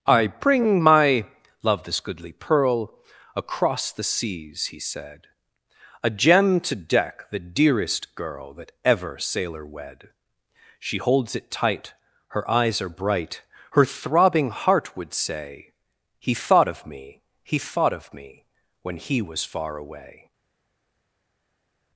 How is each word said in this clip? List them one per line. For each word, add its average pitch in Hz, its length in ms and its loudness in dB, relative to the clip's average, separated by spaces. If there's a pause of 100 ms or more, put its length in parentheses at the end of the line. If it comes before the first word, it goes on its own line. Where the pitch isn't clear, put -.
"I 117 220 6
bring 226 540 2
my 151 440 6 (380)
Love 107 200 2
this - 160 -6
goodly 85 320 -10
pearl 123 640 0 (420)
Across - 580 -2
the 104 100 -8
seas," 80 640 -6
he 78 120 -14
said: 73 480 -12 (760)
"A 117 60 0
gem 180 520 4
to - 140 -6
deck 92 540 -2
the 104 100 -6
dearest 101 760 0
girl 71 380 -10
That 78 180 -16 (120)
ever 87 360 2
sailor 85 440 -6
wed!" 73 460 -14 (680)
She - 180 -6
holds 123 380 0
it - 160 -8
tight: - 420 -4 (360)
her - 200 -4
eyes 117 320 2
are 95 80 -6
bright: 92 540 -4 (280)
Her 139 140 6
throbbing 151 680 2
heart - 460 0
would 90 160 -10
say 73 600 -8 (480)
"He 123 120 -2
thought 156 360 4
of - 180 -10
me 69 360 -16 (200)
he 147 160 -2
thought 156 340 -2
of 85 200 -12
me 69 320 -18 (380)
When 90 160 -8
he 127 220 -4
was 80 220 -8
far 78 340 -8
away!" 73 500 -16 (1700)